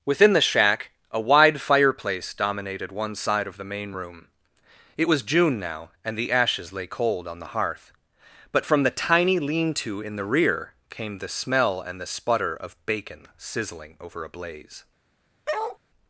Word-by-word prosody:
Within 200 +9 +6
the 165 - +5
shack 105 -5 +4 0.2
a 110 - -2
wide 145 +5 +7
fireplace 135 -10 +2
dominated 100 -2 -4
one 105 +2 -5
side 105 0 0
of - - -12
the 100 - -11
main 100 0 -8
room. 85 -4 -11 0.7
It 165 +2 +1
was 155 -6 +3
June 160 -4 +3
now, 80 -3 -8
and 110 -1 -5
the 115 - -3
ashes 120 -7 +2
lay 95 -1 -6
cold 90 -3 -3
on 85 0 -10
the 80 - -13
hearth; - - -4 0.6
but - - +2
from 150 -2 +3
the 130 - +3
tiny 175 +5 +3
lean 160 +2 -1
to 105 -3 -6
in 105 -1 -9
the 100 -1 -5
rear - - +1 0.2
came 105 -3 -8
the - - -9
smell 130 -8 +1
and 90 0 -10
the - - -8
sputter - - -1
of - - -13
bacon 110 -1 -6
sizzling 80 -2 -7
over 85 -1 -11
a 80 - -12
blaze. 85 -3 -13
105 Hz, 170 wpm, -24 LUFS, 95-140 Hz, 0.7 s, wide